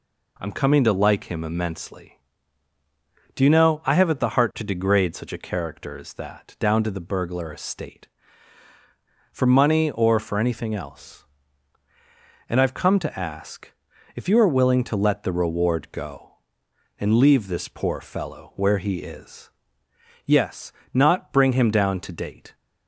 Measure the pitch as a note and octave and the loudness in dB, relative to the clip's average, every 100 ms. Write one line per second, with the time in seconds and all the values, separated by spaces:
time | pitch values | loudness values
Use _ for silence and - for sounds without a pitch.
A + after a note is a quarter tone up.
0 | _ _ _ _ G2+ - C3+ D3 A2+ F#2+ | _ _ _ _ -10 -2 2 4 4 2
1 | G#2 G#2 - E2 D#2+ E2+ F2 E2 - E2 | 2 2 -4 -8 -4 -4 -4 -6 -14 -16
2 | E2 _ _ _ _ _ _ _ _ _ | -20 _ _ _ _ _ _ _ _ _
3 | _ _ _ - C3+ D#3+ E3 D3+ - D#3 | _ _ _ 0 4 6 4 2 0 2
4 | F3+ C#3 A#2 B2+ A#2 - G2+ F2+ F#2+ G2+ | 2 0 0 2 0 -2 -6 -2 2 2
5 | F#2 - - F2+ - F#2 E2 - - C#2+ | 2 -4 -12 -12 -6 -4 -4 -8 -12 -12
6 | C#2+ - D2+ E2 - - G#2+ A2 A2 G2 | -14 -12 -12 -12 -20 -4 0 0 0 -6
7 | F2 F#2+ F2 F2 E2 D2+ - - D2 - | -4 -4 -4 -6 -8 -10 -14 -12 -14 -14
8 | - _ _ _ _ - - - _ _ | -20 _ _ _ _ -20 -20 -20 _ _
9 | _ _ _ - B2+ B2+ D3 D#3+ D#3 A#2 | _ _ _ 0 4 6 4 2 0 0
10 | A2+ A2+ - G#2 B2 A2+ A2+ G#2 C#2+ - | 2 2 0 -2 -2 -4 -6 -6 -8 -14
11 | - - _ _ _ _ _ _ _ _ | -20 -20 _ _ _ _ _ _ _ _
12 | _ _ _ _ _ A#2+ C3 - F3+ G3+ | _ _ _ _ _ 0 0 0 0 2
13 | - - E2+ D#2 - - - _ _ _ | -2 -6 -6 -8 -12 -18 -20 _ _ _
14 | _ - E3+ A3 G3+ C3 B2+ B2+ B2 G#2 | _ -8 0 2 4 4 4 2 0 0
15 | G#2 G2 - F2 E2+ E2+ F2 E2 - - | 0 0 -2 0 -2 0 0 0 -6 -10
16 | D2 C#2 - _ _ _ _ _ _ _ | -10 -12 -20 _ _ _ _ _ _ _
17 | G#2 A2 C#3+ C#3 F#2+ F2 - - F#2 D2 | 0 4 6 4 0 -6 -8 -4 -4 -4
18 | - F2 D2 C#2+ - - G2 G2+ G2+ F2+ | -8 -8 -8 -10 -16 -2 0 0 -2 -6
19 | E2 D#2 - - - _ _ _ _ _ | -8 -12 -16 -20 -20 _ _ _ _ _
20 | _ _ - C#3+ F#2+ - - _ _ B2+ | _ _ 0 2 2 -10 -20 _ _ 2
21 | C#3+ F3+ _ C#3 C3+ B2+ A#2+ G#2 G2 F#2+ | 2 2 _ 2 2 2 2 2 0 -2
22 | - E2+ E2 - - _ _ _ | -8 -10 -10 -12 -20 _ _ _